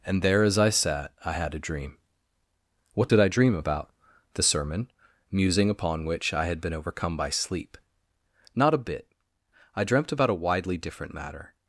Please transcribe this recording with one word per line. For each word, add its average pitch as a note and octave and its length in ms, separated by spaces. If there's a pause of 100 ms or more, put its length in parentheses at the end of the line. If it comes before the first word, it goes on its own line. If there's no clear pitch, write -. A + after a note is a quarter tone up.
And F#2+ 200
there G2 200
as G2+ 140
I G#2+ 120
sat D2 420 (120)
I E2 100
had D#2+ 200
a D#2 60
dream, D2 380 (960)
what G2+ 160
did A2 120
I G2+ 80
dream B2 260
about? D2+ 360 (440)
the - 80
sermon, D#2 480 (400)
musing F#2+ 400
upon D#2+ 360
which E2 280
I D#2+ 120
had E2 160
been E2+ 120
overcome E2 440
by D2+ 120
sleep? - 460 (800)
not D3 180
a C3 120
bit! - 260 (640)
I G#2+ 80
dreamt C3+ 300
about C3+ 160
a F2 120
widely F2+ 360
different D#2+ 360
matter. D2 400 (160)